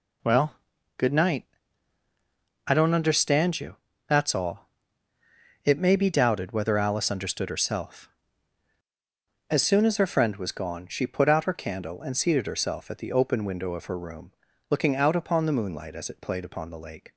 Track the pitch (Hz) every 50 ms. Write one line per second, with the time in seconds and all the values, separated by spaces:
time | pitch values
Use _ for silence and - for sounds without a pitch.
0 | _ _ _ _ _ 117 113 127 151 156 - _ _ _ _ _ _ _ _ -
1 | 131 127 139 151 170 185 156 123 - _ _ _ _ _ _ _ _ _ _ _
2 | _ _ _ _ _ _ _ _ _ _ _ _ _ - 139 151 160 160 165 165
3 | 156 160 147 - - - 143 147 170 180 170 - 139 85 92 _ _ _ _ _
4 | _ _ 147 147 147 - - 98 90 87 95 - _ _ _ _ _ _ _ _
5 | _ _ _ _ _ _ _ _ _ _ _ _ _ 147 139 151 180 180 196 185
6 | 196 196 160 147 127 120 110 98 95 92 110 110 104 113 107 104 104 104 104 107
7 | - - 101 95 95 92 - - 101 87 85 - - - 113 95 80 - - -
8 | - _ _ _ _ _ _ _ _ _ _ _ _ _ _ _ _ _ _ _
9 | _ _ _ _ _ _ _ _ _ _ 160 143 - - 202 202 220 226 202 -
10 | 196 180 - 147 120 110 101 98 95 87 - - 95 90 87 85 92 101 - -
11 | 131 - - - 139 147 151 160 - - 175 - - 107 92 95 90 80 87 -
12 | - - 131 - - 175 160 135 107 - 80 - - - 82 78 - - - -
13 | - 104 107 127 131 - 135 110 104 98 92 87 92 92 87 85 - - 92 90
14 | 87 82 80 80 80 87 _ _ _ _ _ _ _ _ 147 - - 151 135 135
15 | 143 151 165 175 - - 175 160 160 156 147 123 107 95 82 73 78 80 80 85
16 | 80 - - _ - - 95 92 90 90 - - 80 82 85 80 80 80 80 82
17 | _ - _